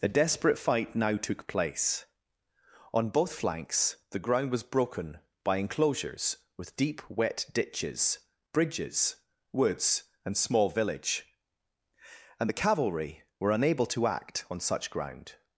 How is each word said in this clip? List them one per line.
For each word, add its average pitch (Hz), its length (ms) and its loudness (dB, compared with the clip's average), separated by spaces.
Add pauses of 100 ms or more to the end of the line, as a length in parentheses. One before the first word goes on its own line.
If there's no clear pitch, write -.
A 101 40 0
desperate 151 500 4
fight 117 400 0
now 107 220 2
took - 320 -4
place. - 560 -2 (880)
On 113 160 2
both 170 240 2
flanks, - 640 -2 (140)
the 101 100 -4
ground 123 320 0
was 117 100 -2
broken 104 560 -2 (240)
by 95 140 2
enclosures 101 800 -2 (200)
with - 200 -12
deep 147 340 -2
wet - 420 -2
ditches, - 680 -2 (340)
bridges, - 640 -2 (380)
woods, 117 500 2 (220)
and 98 100 -4
small 110 320 4
village; 90 640 -2 (1040)
and 110 120 0
the 110 40 0
cavalry 92 720 0 (160)
were 101 140 2
unable 127 340 4
to 113 220 0
act - 420 -4
on 90 80 -4
such - 320 -2
ground. 67 460 -8 (220)